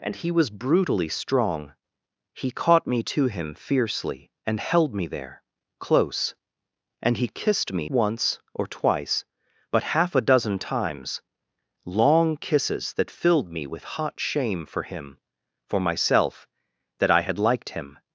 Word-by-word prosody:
And - - -4
he 170 - -3
was 165 -6 +3
brutally 120 - +1
strong; 85 - -1 0.6
he 130 - -4
caught 170 +6 +4
me 120 -2 0
to 140 +2 +1
him 85 -10 -5
fiercely, 125 - -2 0.2
and 110 -1 0
held 165 -5 +2
me 95 -3 -1
there, 65 -4 -10 0.3
close, - - +1 0.7
and 120 +1 +2
he 125 - 0
kissed 210 - 0
me 85 -5 -3
once 115 -1 +1
or - - -3
twice, - - 0 0.5
but - - +1
half 175 +3 +3
a - - +4
dozen 115 -7 +3
times, 90 - -4 0.6
long 150 - +4
kisses 150 -1 -1
that - - 0
filled 165 - +2
me 80 -3 -6
with 80 +4 -9
hot 155 -1 -4
shame 110 - -1
for - - -5
him, 70 -1 -11 0.5
for 100 - +1
myself, 85 -3 +2 0.5
that - - +4
I - - +7
had - - -4
liked 115 +3 +1
him. 70 -4 -10
115 Hz, 150 wpm, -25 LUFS, -, 0.7 s, I